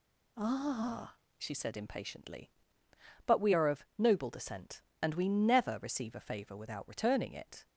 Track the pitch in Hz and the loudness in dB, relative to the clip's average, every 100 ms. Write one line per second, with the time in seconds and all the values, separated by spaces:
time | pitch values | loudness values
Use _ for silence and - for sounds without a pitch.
0 | _ _ _ - 214 269 294 240 233 117 | _ _ _ -4 0 0 0 -2 -2 -4
1 | - - _ _ - 143 120 104 107 - | -10 -16 _ _ -8 -4 -4 -4 -8 -8
2 | 101 - - - - _ _ _ _ _ | -8 -12 -12 -14 -14 _ _ _ _ _
3 | - - - 220 208 175 151 147 - - | -20 -8 2 4 6 6 4 2 -6 2
4 | 233 202 123 - - 98 90 - _ _ | 4 4 0 -8 -8 -10 -10 -18 _ _
5 | 160 156 190 202 214 254 - 107 113 - | -2 0 0 4 6 4 2 -4 -6 -6
6 | 113 117 - 107 101 101 110 107 - - | -6 -8 -8 -8 -6 -12 -8 -10 -10 0
7 | 233 269 139 71 - - - | 2 2 0 -6 -12 -18 -20